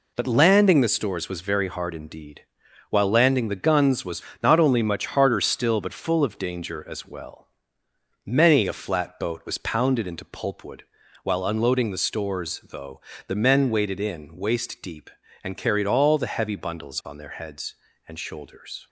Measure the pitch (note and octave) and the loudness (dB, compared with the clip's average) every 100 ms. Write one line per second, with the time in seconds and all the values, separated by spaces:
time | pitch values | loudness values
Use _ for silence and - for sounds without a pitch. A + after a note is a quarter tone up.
0 | _ - B2 A#2+ E3+ G3+ G3+ D#3 A#2 - | _ -6 0 4 6 6 6 6 4 0
1 | G#2 F2+ - F2 F#2 G2+ F#2+ F2+ F2 E2 | -2 -4 -4 -6 -2 0 0 -2 -6 -6
2 | D#2 D#2+ D2 D2 _ _ _ - _ G2+ | -10 -12 -12 -18 _ _ _ -20 _ 2
3 | G2+ A2+ B2+ C3 A2+ G2 D#3 D3+ C#3+ B2+ | 4 4 4 2 0 -2 2 4 4 2
4 | F2+ E2+ - - A#2+ E3 D#3 A#2+ A2 G2+ | -4 -8 -12 -2 4 6 6 4 2 0
5 | - C#3 C3+ A2 - - A#2+ A2 E2 - | -2 2 4 4 0 -2 0 0 -2 -8
6 | - E3 C3+ - F2+ F2 E2+ D#2+ E2 D#2+ | -2 2 2 0 -4 -4 -6 -8 -8 -12
7 | - D2 B1+ - _ _ _ _ _ _ | -10 -10 -10 -14 _ _ _ _ _ _
8 | _ _ - B2+ E3 C#3+ F#2+ - - F#2 | _ _ -2 2 6 6 2 -4 -2 -2
9 | F2 _ F2 E2 - - - A#2 C3 B2 | -2 _ -4 -4 -8 -8 -4 0 0 0
10 | F#2 E2+ - - G#2 - D2 C#2 - _ | -2 -8 -14 -8 -8 -6 -14 -14 -18 _
11 | _ _ - F#2 F#2+ A2 A#2+ B2+ A2+ F#2 | _ _ -4 -2 0 2 2 2 -2 -4
12 | - A2 G2+ F#2+ E2 - - D2+ C#2 C2+ | -4 -4 -4 -4 -6 -10 -12 -12 -12 -14
13 | - - - G2 A#2+ C#3 C3+ A2 G#2 F#2 | -18 -20 -6 0 4 4 4 0 -2 -2
14 | G#2 E2 D2+ D#2+ G2+ A#2+ - - F#2 D2+ | -4 -6 -12 -6 -2 -2 -4 -10 -12 -12
15 | - _ _ - F#2+ F#2 B2 G#2 G2 A#2+ | -16 _ _ -14 -12 -4 -2 0 0 2
16 | D3 D3+ B2 - G#2+ G2 F2 E2 C#2+ C#2 | 2 2 0 -2 -4 -4 -6 -8 -10 -10
17 | D2 D2 D2 - D#2+ C#2+ - - _ _ | -10 -14 -14 -12 -12 -12 -14 -14 _ _
18 | - D#2+ - D#2+ D2 - - - - | -14 -12 -10 -10 -12 -18 -14 -14 -14